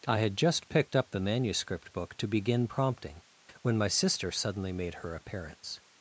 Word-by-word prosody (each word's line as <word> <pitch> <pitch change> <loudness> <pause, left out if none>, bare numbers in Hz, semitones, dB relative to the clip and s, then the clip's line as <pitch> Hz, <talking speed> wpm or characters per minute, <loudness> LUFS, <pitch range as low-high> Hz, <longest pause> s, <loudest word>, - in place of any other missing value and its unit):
I 115 -2 +4
had 110 -2 +1
just 160 +9 +3
picked 150 -4 +2
up 130 -2 +3
the 100 - -2
manuscript 105 +1 -1
book - - -7
to - - -2
begin 120 +3 +2
prompting 115 - -2 0.4
when 115 -3 +2
my 105 -1 +3
sister 180 - +3
suddenly 100 -2 -2
made 90 -1 -5
her 85 -1 -9
appearance. 80 - -10
110 Hz, 180 wpm, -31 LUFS, 95-125 Hz, 0.4 s, I